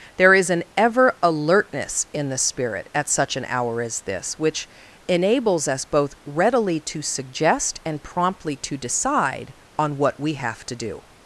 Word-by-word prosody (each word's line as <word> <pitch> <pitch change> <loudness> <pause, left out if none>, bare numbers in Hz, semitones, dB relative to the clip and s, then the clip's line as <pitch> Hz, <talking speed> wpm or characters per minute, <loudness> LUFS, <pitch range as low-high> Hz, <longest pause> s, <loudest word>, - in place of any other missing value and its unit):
There 185 +1 +9
is 190 -1 +6
an 170 -1 +1
ever 240 +5 +5
alertness 170 +4 +2
in 145 -2 -4
the 130 - -5
spirit 130 -1 -1
at 150 0 -1
such 140 -2 +2
an 130 -2 -5
hour 120 -1 -2
as 115 -1 -4
this, - - -6
which 155 0 -1 0.4
enables 185 - +2
us 135 -1 -2
both 145 -3 0
readily 180 - +1
to 155 +1 -7
suggest 145 - 0
and 155 -3 -6
promptly 180 -4 -3
to 145 +1 -7
decide 125 -2 -1 0.2
on 150 -1 -1
what 140 -1 0
we 150 +2 -3
have 120 -5 -6
to 125 - -7
do. 115 -2 -9
150 Hz, 165 wpm, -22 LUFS, 135-180 Hz, 0.4 s, There